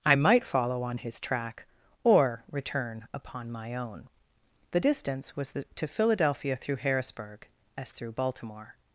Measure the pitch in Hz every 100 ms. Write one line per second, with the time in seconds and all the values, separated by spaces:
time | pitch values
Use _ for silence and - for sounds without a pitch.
0 | 160 139 156 247 - 135 120 127 123 120
1 | 120 - - 127 117 - - _ _ _
2 | 240 196 131 117 - 143 - 143 120 110
3 | - 135 - 123 117 117 113 123 120 90
4 | - _ _ _ _ _ _ - 277 285
5 | - 135 - - 139 143 - - 156 -
6 | 226 202 151 139 139 127 - 135 143 131
7 | 123 - 104 104 - _ _ - 131 -
8 | 117 113 131 - 113 107 110 - _